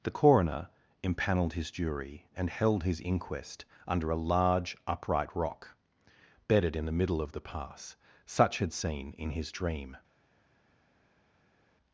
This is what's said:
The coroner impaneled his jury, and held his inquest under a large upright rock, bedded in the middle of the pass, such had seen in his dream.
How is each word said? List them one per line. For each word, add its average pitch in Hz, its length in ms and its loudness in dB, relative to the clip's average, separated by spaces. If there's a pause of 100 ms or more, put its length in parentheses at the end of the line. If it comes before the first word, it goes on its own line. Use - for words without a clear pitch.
The - 80 -2
coroner 90 580 6 (340)
impaneled 90 500 2
his 78 160 -4
jury, 73 680 -6
and 90 140 -2
held 110 340 0
his 85 160 0
inquest - 640 -4 (220)
under 85 220 0
a 80 60 2
large 90 600 2 (120)
upright 78 480 0
rock, - 400 -4 (720)
bedded 87 280 4
in 78 100 -2
the 80 60 -4
middle 85 300 2
of 71 120 -6
the - 80 -10
pass, - 540 -12 (300)
such - 320 2
had 92 160 -2
seen 73 400 -6
in 80 180 -6
his 73 200 -6
dream. 73 460 -6 (2000)